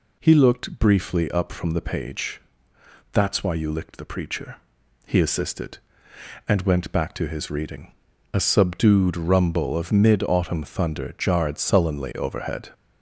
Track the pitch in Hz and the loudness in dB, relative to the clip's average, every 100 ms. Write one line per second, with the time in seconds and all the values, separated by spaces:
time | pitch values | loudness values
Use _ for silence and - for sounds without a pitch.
0 | _ _ - 156 131 123 - - 107 101 | _ _ 4 6 6 2 -6 0 4 4
1 | - 87 82 87 85 - 85 82 - 82 | 2 -2 0 -2 -4 -6 -4 -4 -4 -8
2 | 62 67 - - _ _ _ _ _ - | -8 -10 -10 -12 _ _ _ _ _ -20
3 | _ - 98 - 95 82 78 78 - - | _ -2 -2 -2 -4 -2 -4 -6 -8 -16
4 | 76 - 76 - - - _ _ _ _ | -10 -10 -8 -10 -12 -18 _ _ _ _
5 | _ 101 80 - 76 - 58 - _ _ | _ 0 2 -2 -6 -8 -12 -12 _ _
6 | _ - - - - 104 92 90 - 90 | _ -20 -20 -14 -2 0 2 0 0 -4
7 | 78 - 78 78 - 76 76 73 - _ | -4 -4 -6 -4 -6 -6 -6 -10 -16 _
8 | _ _ _ 101 - - 92 - 110 101 | _ _ _ -4 0 2 2 4 6 6
9 | 92 85 85 92 90 85 69 80 80 101 | 4 0 2 2 2 0 -2 -4 0 4
10 | 110 104 - 90 85 82 71 - 82 73 | 4 4 2 0 0 -6 -6 -4 -2 -2
11 | 69 - - 87 76 73 - 98 82 73 | -8 -4 -2 0 0 -4 2 2 2 -2
12 | 67 - 69 - 78 57 - _ _ _ | -6 -6 -6 -6 -8 -8 -12 _ _ _